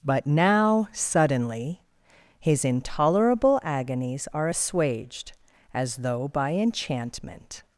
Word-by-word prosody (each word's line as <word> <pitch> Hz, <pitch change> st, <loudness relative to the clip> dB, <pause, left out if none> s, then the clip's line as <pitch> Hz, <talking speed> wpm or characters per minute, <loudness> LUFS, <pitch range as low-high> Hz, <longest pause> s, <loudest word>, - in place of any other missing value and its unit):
But 135 Hz, -2 st, 0 dB
now, 210 Hz, +8 st, +4 dB
suddenly, 135 Hz, -, 0 dB, 0.6 s
his 150 Hz, -5 st, +1 dB
intolerable 200 Hz, -, +3 dB
agonies 130 Hz, -2 st, -4 dB
are 155 Hz, +2 st, -1 dB
assuaged 140 Hz, -8 st, -2 dB, 0.4 s
as 125 Hz, -1 st, -3 dB
though 125 Hz, +1 st, -4 dB
by 145 Hz, +1 st, -2 dB
enchantment. 155 Hz, -, -5 dB
145 Hz, 95 wpm, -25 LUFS, 125-175 Hz, 0.6 s, now